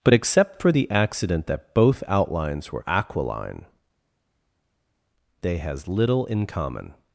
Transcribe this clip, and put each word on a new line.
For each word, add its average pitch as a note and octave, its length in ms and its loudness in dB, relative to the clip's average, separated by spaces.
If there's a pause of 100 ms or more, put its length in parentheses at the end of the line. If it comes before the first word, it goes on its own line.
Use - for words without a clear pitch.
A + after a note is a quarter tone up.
But B2 120 8
except - 480 2
for F3 100 4
the D3 220 2
accident G2+ 560 0
that - 280 -8
both A#2+ 320 4
outlines D#2 640 -2
were A#1 160 -8
aquiline, A1 800 -4 (1800)
they F2 180 -2
has C#2+ 300 -6
little A#2 380 0
in G#2 220 -2
common. C2+ 500 -8 (180)